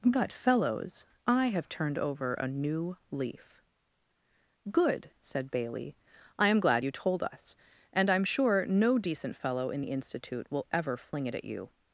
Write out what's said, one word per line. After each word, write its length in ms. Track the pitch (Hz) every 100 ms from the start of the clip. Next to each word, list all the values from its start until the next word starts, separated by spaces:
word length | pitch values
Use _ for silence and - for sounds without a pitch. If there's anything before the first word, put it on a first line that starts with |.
"But, 300 | 247 254 -
fellows, 720 | - - 247 143 110 - - - _ -
I 200 | 254 254
have 220 | 190 -
turned 280 | - 151 143
over 360 | 147 143 127
a 140 | - 131
new 500 | 139 147 160 170 185 _
leaf." 500 | 139 127 - - _ _ _ _ _ _ _ _ _ _ _ 202
"Good!" 400 | 269 339 - - _
said 320 | - 139 131
Bailey. 440 | 127 117 117 143 - _ - - -
"I 80 | 202
am 120 | 214
glad 240 | 185 120
you 100 | 131
told 300 | - 185 180
us; 340 | - - - - _ _ _
and 180 | 185 190
I'm 140 | 190
sure 440 | 190 - 262 196
no 340 | - 190 226 254
decent 360 | 190 156 131
fellow 360 | - 135 127 131
in 100 | 143
the 120 | 139
Institute 600 | 135 - 127 - 123 -
will 160 | 143 -
ever 260 | 170 151 123
fling 300 | - 147 127
it 80 |
at 100 | 117
you." 260 | 107 101 95 _ _